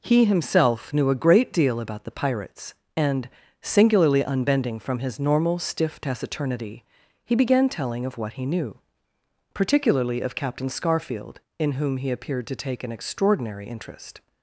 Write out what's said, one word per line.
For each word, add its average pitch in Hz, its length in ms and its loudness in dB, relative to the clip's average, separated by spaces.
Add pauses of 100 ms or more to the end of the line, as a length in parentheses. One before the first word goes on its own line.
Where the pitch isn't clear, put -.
He 240 240 4
himself 160 680 2
knew 143 180 2
a 135 40 2
great 165 380 4
deal 131 260 2
about 110 260 -8
the - 120 -10
pirates, - 560 -4 (240)
and, 139 320 0 (320)
singularly 180 640 4
unbending 131 560 0
from 127 180 -4
his 123 220 -6
normal, 156 400 2
stiff - 420 -4
taciturnity, 123 840 -6 (400)
he 240 120 0
began 254 340 4
telling 123 340 -4
of 127 140 -6
what 107 160 -4
he 127 140 -6
knew, 151 320 -4 (760)
particularly 139 680 2
of - 140 -4
Captain 131 320 -4
Scarfield 131 680 -2 (220)
in 147 140 0
whom 135 240 -2
he 135 120 -4
appeared 127 380 -4
to 139 80 -6
take 131 280 -6
an 117 80 -6
extraordinary 117 760 -2
interest. - 560 -14 (220)